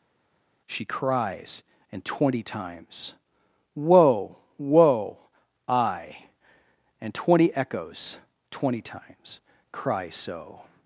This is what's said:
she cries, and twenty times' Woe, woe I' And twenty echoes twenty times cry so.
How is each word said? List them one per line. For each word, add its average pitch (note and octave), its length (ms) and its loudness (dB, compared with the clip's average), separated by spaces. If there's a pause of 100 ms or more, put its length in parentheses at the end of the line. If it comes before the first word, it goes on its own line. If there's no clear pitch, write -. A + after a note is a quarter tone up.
(640)
she - 200 -10
cries, B2 760 -4 (300)
and F#2+ 140 -12
twenty B2+ 360 0
times' F2 720 -10 (600)
Woe, D3 640 4 (200)
woe C#3 600 4 (500)
I' F#2+ 600 -2 (720)
And A2 120 -8
twenty E3+ 440 4
echoes F2 640 -8 (340)
twenty B2 300 -4
times - 580 -18 (320)
cry F#2+ 360 -4
so. E2 580 -12 (200)